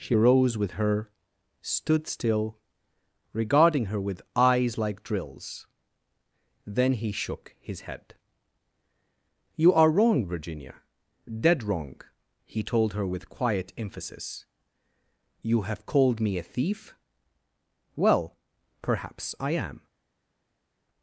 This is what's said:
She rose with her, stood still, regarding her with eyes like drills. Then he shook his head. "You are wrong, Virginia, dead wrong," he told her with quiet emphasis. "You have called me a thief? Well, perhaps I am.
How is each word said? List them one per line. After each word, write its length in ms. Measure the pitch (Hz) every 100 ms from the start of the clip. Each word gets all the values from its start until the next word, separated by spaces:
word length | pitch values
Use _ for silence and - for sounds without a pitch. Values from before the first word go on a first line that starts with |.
She 140 | -
rose 440 | 110 117 131 127 107
with 140 | 101
her, 400 | - 107 104 110 _ _ _ _ _
stood 460 | - - - 156 156
still, 500 | - 117 107 110 - _ _ _ _ _ _ _
regarding 540 | 110 110 143 165 147 98
her 120 | 104
with 220 | 98 92 -
eyes 440 | - 127 127 123 113
like 260 | 107 104
drills. 640 | - 104 73 67 - - - _ _ _ _ _ _ _ _ _
Then 280 | - 104 131
he 180 | 117 107
shook 460 | 101 - 76 - _
his 220 | - 92
head. 340 | - 69 _ - _ _ _ _ _ _ _ _ _ _ _ _ _ -
"You 160 | 165
are 180 | 165 160
wrong, 340 | 160 233 175
Virginia, 500 | 92 87 80 76 65 - _ _ _ _ - 113
dead 220 | 156 160
wrong," 360 | 104 87 71 - - _ _ _
he 180 | _ 110
told 300 | 104 117 110
her 120 | 104
with 220 | 95 90 -
quiet 460 | - 123 101 90 -
emphasis. 680 | 104 - - - - - _ _ _ _ _ _ _ _ _ _
"You 220 | 117 113
have 220 | 98 107
called 360 | - 143 131 113
me 160 | 107 92
a 60 |
thief? 520 | - - 160 208 - - _ _ _ _ _ _ _ _ _ -
Well, 400 | 202 117 82 _ _ _ _ _
perhaps 540 | - 110 - - - -
I 140 | 139
am. 300 | 165 87 - _ _ _ _ _ _ _ _ _ _ _ _